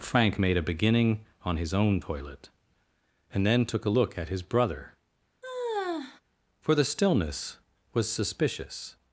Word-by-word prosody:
Frank 110 -5 +3
made 95 -2 +3
a 90 - +3
beginning 110 +6 +2 0.2
on 90 -3 -1
his 85 +1 -4
own 100 -2 +3
toilet, 70 -4 -9 0.8
and 100 +1 +1
then 120 +2 +5
took 110 -1 -4
a 105 - +2
look 125 -7 +2
at 85 - -5
his 95 -1 -4
brother, 120 +7 -1 1.7
for 155 - +4
the 145 -2 +4
stillness 145 - 0 0.3
was - - +1
suspicious. - - -3
105 Hz, 140 wpm, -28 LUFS, 90-115 Hz, 1.7 s, then